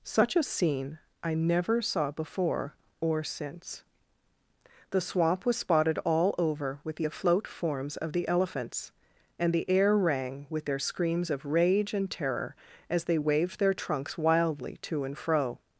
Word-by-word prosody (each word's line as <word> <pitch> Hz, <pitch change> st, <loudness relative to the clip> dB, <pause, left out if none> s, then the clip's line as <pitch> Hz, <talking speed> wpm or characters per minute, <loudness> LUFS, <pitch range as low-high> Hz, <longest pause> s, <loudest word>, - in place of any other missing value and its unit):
Such -, -, +3 dB
a 345 Hz, -, +6 dB
scene 155 Hz, -, -1 dB, 0.3 s
I 165 Hz, -1 st, -1 dB
never 170 Hz, +7 st, +2 dB
saw 170 Hz, -10 st, 0 dB
before 160 Hz, 0 st, -2 dB, 0.3 s
or 160 Hz, -1 st, +1 dB
since. 155 Hz, +3 st, -7 dB, 1.1 s
The 190 Hz, -, +1 dB
swamp 180 Hz, 0 st, +1 dB
was 240 Hz, -1 st, +2 dB
spotted 160 Hz, -7 st, +3 dB
all 165 Hz, +4 st, +2 dB
over 145 Hz, -4 st, -1 dB
with 155 Hz, -1 st, -5 dB
the 160 Hz, -, -2 dB
afloat 175 Hz, +5 st, +1 dB
forms 145 Hz, -3 st, -4 dB
of 160 Hz, -1 st, -5 dB
the 175 Hz, 0 st, -1 dB
elephants, 175 Hz, -8 st, -1 dB, 0.4 s
and 170 Hz, 0 st, +1 dB
the 170 Hz, -, 0 dB
air 195 Hz, +3 st, +5 dB
rang 140 Hz, -6 st, 0 dB
with 155 Hz, -1 st, -3 dB
their 140 Hz, -1 st, -1 dB
screams 170 Hz, +3 st, -1 dB
of 145 Hz, 0 st, -3 dB
rage 185 Hz, +7 st, +3 dB
and 195 Hz, -2 st, -1 dB
terror 135 Hz, -6 st, -3 dB, 0.4 s
as 170 Hz, -1 st, 0 dB
they 170 Hz, -2 st, +2 dB
waved 155 Hz, +4 st, +1 dB
their 195 Hz, -2 st, +4 dB
trunks 145 Hz, -5 st, -4 dB
wildly 160 Hz, -3 st, +2 dB
to 145 Hz, -5 st, -3 dB
and 140 Hz, +2 st, -7 dB
fro. 145 Hz, -7 st, 0 dB
165 Hz, 160 wpm, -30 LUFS, 150-175 Hz, 1.1 s, a